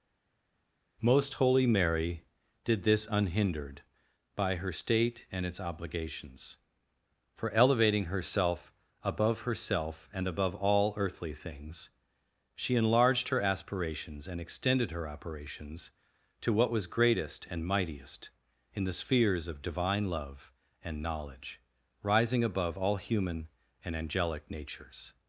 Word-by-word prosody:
Most 135 +4 +4
holy 130 0 +5
Mary, 85 -6 +2 0.4
did 115 -5 +1
this 110 0 +4
unhindered 90 -9 -1 0.5
by 95 -2 +1
her 95 +1 -4
state 115 +6 +1
and 90 -1 -3
its 90 +2 -5
obligations; 80 -5 -7 0.8
for, - - -4
elevating 110 -4 +5
Herself 90 -1 -1 0.3
above 110 +1 +1
Herself 80 -9 -1
and 95 -2 -4
above 95 +1 0
all 100 +1 +3
earthly 90 -6 -3
things, 80 +2 -11 0.6
She 125 - 0
enlarged 120 +3 +5
her 130 -4 +1
aspirations 90 -6 -3
and 85 -2 -6
extended 125 +5 +1
her 85 -1 -5
operations 75 0 -9 0.5
to 120 - 0
what 115 +2 +4
was 110 -6 0
greatest 115 -7 +2
and 85 -1 -4
mightiest 80 -9 -3 0.4
in 100 - -2
the 95 -1 0
spheres 100 -10 +2
of 75 -4 -8
divine 95 +6 -1
love 70 -5 -7 0.3
and 75 -3 -6
knowledge, 75 -5 -7 0.4
rising 115 +4 +4
above 95 -5 -1
all 95 +2 +1
human 90 -5 -2 0.3
and 85 -2 -4
angelic 80 -1 -2
natures. 75 -2 -10
95 Hz, 120 wpm, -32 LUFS, 80-110 Hz, 0.8 s, holy